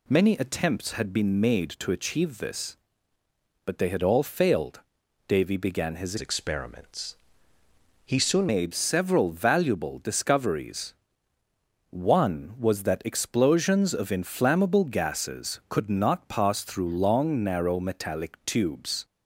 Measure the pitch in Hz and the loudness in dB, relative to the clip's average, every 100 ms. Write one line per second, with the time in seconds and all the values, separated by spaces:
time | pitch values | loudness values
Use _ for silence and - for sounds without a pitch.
0 | _ 143 214 196 127 - 175 113 - - | _ 4 4 2 -4 -2 0 0 -4 -6
1 | 101 104 104 98 113 110 82 - - 90 | -2 0 2 2 2 0 -2 -6 -4 -4
2 | - 147 170 110 - - - - _ _ | -4 -4 -4 -4 -8 -8 -10 -14 _ _
3 | _ _ _ _ _ _ - 90 92 92 | _ _ _ _ _ _ -8 -2 -2 2
4 | 90 123 151 - 185 107 67 - _ _ | 4 4 0 0 2 2 0 -12 _ _
5 | _ _ - 98 90 98 98 90 82 82 | _ _ 0 2 2 0 -2 -2 -4 -4
6 | 92 104 - - - 76 62 - - - | -8 -8 -6 -6 -4 -6 -8 -16 -16 -14
7 | - - _ _ _ _ _ _ _ _ | -14 -16 _ _ _ _ _ _ _ _
8 | - 131 - 185 185 101 87 - - 160 | -4 0 2 2 2 0 0 -4 -2 0
9 | 185 180 92 80 117 160 160 95 76 67 | 2 2 2 2 2 2 2 0 -4 -6
10 | - - - 143 120 78 60 - - _ | -4 -4 2 2 2 -2 -4 -12 -14 _
11 | _ _ _ _ _ _ _ _ _ 90 | _ _ _ _ _ _ _ _ _ -4
12 | 90 175 123 76 73 120 113 101 98 95 | 2 4 4 -2 -10 -2 0 2 0 -2
13 | 113 - - 117 131 170 165 196 196 - | -2 -6 -2 2 4 4 2 2 2 -2
14 | 104 92 90 - 127 170 196 202 165 104 | -2 -2 -4 0 2 4 4 2 2 0
15 | 80 73 - 64 62 - _ - 104 98 | -2 -4 -8 -8 -10 -12 _ -4 0 0
16 | 107 175 _ - 101 101 - - 87 87 | 2 0 _ 0 2 0 -6 -4 -2 2
17 | 95 120 156 143 98 90 87 90 92 - | 2 2 2 0 0 0 0 0 -2 -6
18 | - 78 82 - - 120 90 - - - | -8 -6 -8 -8 -4 0 0 -4 -8 -8
19 | - _ | -10 _